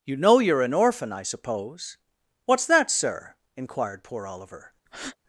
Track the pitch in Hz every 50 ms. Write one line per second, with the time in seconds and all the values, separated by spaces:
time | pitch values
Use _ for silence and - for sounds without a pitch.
0 | _ - 135 135 165 202 233 262 233 185 156 135 127 123 139 175 226 247 233 -
1 | 135 110 98 98 98 - - - - 127 113 101 98 117 156 175 - - - _
2 | _ _ _ _ _ _ _ _ _ - 254 247 - - 330 320 269 - - -
3 | 156 123 90 82 - - _ _ _ _ _ 131 131 - - 143 104 104 98 95
4 | _ - 127 113 101 98 92 92 95 92 - - - - _ _ _ _ - -
5 | - 269 - _ _